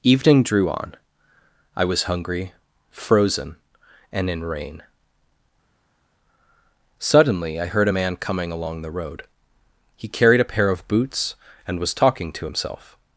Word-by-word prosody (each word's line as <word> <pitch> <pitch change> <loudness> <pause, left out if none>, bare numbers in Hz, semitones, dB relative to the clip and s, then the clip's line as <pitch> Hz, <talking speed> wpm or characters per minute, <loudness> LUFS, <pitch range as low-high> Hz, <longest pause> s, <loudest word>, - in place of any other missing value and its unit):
Evening 135 +2 +7
drew 105 -5 +2
on. - - -7 0.8
I 90 - +2
was 90 -1 +1
hungry, 90 +1 -5 0.4
frozen, 105 -3 +1 0.5
and 95 -1 -2
in 85 -1 -6
rain. 80 -3 -8 2.2
Suddenly 90 - +3
I 85 - -3
heard 105 +4 +1
a - - +3
man 95 -2 -1
coming 90 -2 -5
along 80 -1 -7
the 80 - -9
road. 85 0 -9 0.7
He 110 - -12
carried 115 +3 +6
a - - +5
pair 105 -4 0
of 90 -1 -4
boots, 120 +5 -1 0.3
and 90 0 -4
was 85 0 -2
talking 120 - +2
to - - -8
himself. - - -7
90 Hz, 135 wpm, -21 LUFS, 85-110 Hz, 2.2 s, Evening